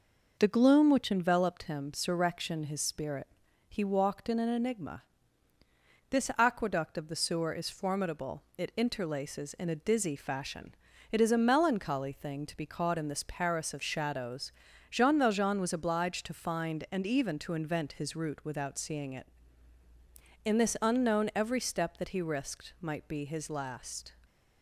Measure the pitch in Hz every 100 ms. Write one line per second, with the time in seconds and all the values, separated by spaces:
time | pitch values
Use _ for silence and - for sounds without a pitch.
0 | _ _ _ _ 208 233 254 285 302 269
1 | - 196 175 175 180 - - 147 143 147
2 | - 175 175 170 - 160 147 147 - -
3 | 151 139 - _ _ _ _ - 202 196
4 | 196 190 - 226 233 240 247 233 147 80
5 | _ _ _ _ _ _ _ _ _ _
6 | _ 262 - - 240 - 214 180 156 -
7 | 156 165 - 170 165 160 160 - 190 190
8 | 185 151 135 151 _ - 175 - 240 -
9 | 165 143 143 - 147 - 175 156 - 220
10 | 190 139 - 135 131 - - - _ -
11 | - 220 226 233 233 277 339 220 - 139
12 | 135 139 147 139 147 - 151 - 170 170
13 | 151 143 - - 175 165 151 143 - -
14 | 147 139 120 127 - - - - - -
15 | 254 302 247 196 196 202 180 170 170 165
16 | 180 - - - 175 165 160 156 - 190
17 | 190 254 226 151 - 165 156 170 147 -
18 | 147 160 160 139 156 147 139 - - 151
19 | 143 131 - - - - - - - -
20 | - - - - 220 220 226 - 220 247
21 | 240 214 214 - 214 254 - - 170 -
22 | 180 185 165 143 - - - - 165 151
23 | _ 151 143 160 151 147 135 120 - -
24 | - - - _ _ _